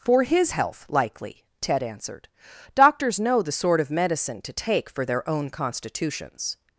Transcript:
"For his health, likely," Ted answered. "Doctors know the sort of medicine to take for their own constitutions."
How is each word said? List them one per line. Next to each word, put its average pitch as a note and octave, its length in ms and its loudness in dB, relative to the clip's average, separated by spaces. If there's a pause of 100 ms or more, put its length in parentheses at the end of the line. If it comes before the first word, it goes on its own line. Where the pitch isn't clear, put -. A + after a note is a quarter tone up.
"For B3+ 220 4
his D#4+ 300 2
health, - 420 -4
likely," - 560 -2 (120)
Ted C#3 240 -2
answered. G#2+ 460 -10 (460)
"Doctors C4+ 440 6
know A#3 220 2
the D3+ 100 -4
sort E3+ 300 2
of C3+ 100 -2
medicine D#3 520 -2
to - 100 -14
take - 400 -2
for C3 160 -4
their B2 220 -2
own D3 220 -2
constitutions." - 1040 -8 (220)